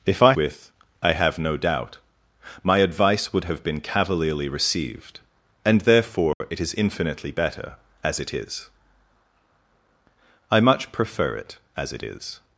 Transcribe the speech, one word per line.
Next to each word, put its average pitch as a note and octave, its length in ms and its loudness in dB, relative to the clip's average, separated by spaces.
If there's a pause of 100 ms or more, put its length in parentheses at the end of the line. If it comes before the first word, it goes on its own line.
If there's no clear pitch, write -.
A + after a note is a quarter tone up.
If G2 180 4
I C3 100 8
with, D2 360 -4 (320)
I E2+ 100 4
have D#2+ 260 0
no D#2+ 180 -2
doubt C#2+ 420 -4 (640)
my F#2 160 4
advice G2 540 2
would F#2 120 0
have E2+ 200 -6
been D#2 160 -2
cavalierly D#2+ 680 -2
received, C#2+ 720 -6 (440)
and A2 180 4
therefore A2 680 2
it D#2+ 100 -8
is E2 140 -4
infinitely E2+ 580 -4
better - 460 -4 (260)
as - 160 -2
it - 160 -8
is. - 340 -10 (1800)
I A2 100 6
much C3 320 2
prefer D2+ 440 -2
it - 200 -14 (200)
as C#2 160 -6
it A1+ 100 -12
is." - 380 -14 (160)